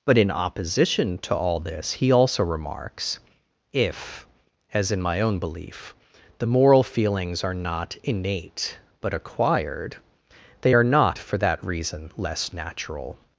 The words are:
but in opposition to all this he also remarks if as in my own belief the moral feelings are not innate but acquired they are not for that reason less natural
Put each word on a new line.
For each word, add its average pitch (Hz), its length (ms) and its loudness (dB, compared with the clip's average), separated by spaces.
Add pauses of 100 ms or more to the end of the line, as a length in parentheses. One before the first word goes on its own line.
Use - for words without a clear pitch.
but 127 120 6
in 98 140 4
opposition 90 880 0
to - 160 -2
all 85 240 0
this 80 340 -8
he 131 180 2
also 127 320 4
remarks - 760 -6 (520)
if - 540 -4 (480)
as 101 180 2
in 95 100 0
my 87 200 0
own 107 180 0
belief - 540 -8 (460)
the 117 80 0
moral 131 360 8
feelings 98 600 0
are 92 100 -2
not 85 500 -4
innate 95 760 -4 (220)
but 104 120 -4
acquired 87 840 -2 (640)
they 127 140 6
are 120 120 6
not 120 340 4
for - 200 -4
that 95 260 0
reason 82 540 -6
less 80 340 -4
natural 78 680 -10 (220)